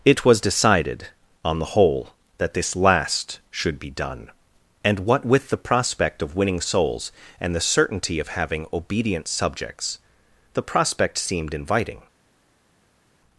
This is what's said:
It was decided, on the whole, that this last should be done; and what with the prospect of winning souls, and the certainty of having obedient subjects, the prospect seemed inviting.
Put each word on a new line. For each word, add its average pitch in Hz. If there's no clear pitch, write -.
It 139
was 120
decided, -
on 80
the 78
whole, 76
that 87
this -
last 92
should 78
be 67
done; 67
and 104
what 117
with 131
the -
prospect 120
of 76
winning 95
souls, 71
and 87
the 85
certainty -
of 76
having 78
obedient 98
subjects, -
the 127
prospect -
seemed 80
inviting. 98